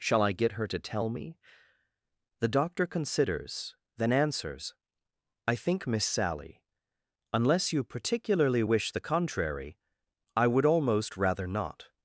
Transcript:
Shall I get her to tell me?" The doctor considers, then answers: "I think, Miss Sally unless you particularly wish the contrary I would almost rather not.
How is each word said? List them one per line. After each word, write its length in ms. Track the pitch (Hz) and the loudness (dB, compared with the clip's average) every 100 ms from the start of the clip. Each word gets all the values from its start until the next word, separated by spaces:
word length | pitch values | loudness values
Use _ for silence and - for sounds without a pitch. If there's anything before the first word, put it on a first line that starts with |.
Shall 200 | - 113 | 2 2
I 100 | 104 | 2
get 200 | 95 113 | 2 0
her 140 | 110 104 | 0 -4
to 120 | 90 | -4
tell 300 | - 107 113 | -4 -4 -2
me?" 280 | 127 160 165 - - _ _ _ _ _ _ _ _ | -4 -8 -14 -20 -20 _ _ _ _ _ _ _ _
The 80 | 117 | 0
doctor 400 | 135 170 - 175 | 0 0 -2 -2
considers, 880 | 175 147 - 123 78 69 - - _ _ - | -2 -2 0 0 0 -6 -12 -12 _ _ -2
then 140 | 113 | 2
answers: 600 | 127 151 - - 69 - _ _ _ _ _ _ _ - | 2 2 -2 -8 -10 -14 _ _ _ _ _ _ _ -4
"I 100 | 120 | -2
think, 320 | - 156 - | -2 -2 -2
Miss 180 | 110 - | -2 0
Sally 580 | - 92 76 71 - _ _ _ _ _ _ _ | 0 0 -2 -10 -20 _ _ _ _ _ _ _
unless 380 | 113 120 180 - | 0 2 2 0
you 120 | 156 | -2
particularly 800 | 117 120 - 233 - 185 139 123 | -4 -8 -4 -4 0 2 4 4
wish 300 | 107 113 - | 2 2 0
the 80 | - | -6
contrary 760 | - 160 170 - 80 69 69 - _ _ _ _ _ - | -2 -2 0 -2 -2 -4 -10 -16 _ _ _ _ _ 2
I 120 | 120 | 4
would 180 | 123 147 | 6 4
almost 500 | 165 135 107 - - | 4 4 2 0 0
rather 320 | 95 92 92 | 0 0 -2
not. 420 | 101 85 - - _ | -2 -4 -8 -20 _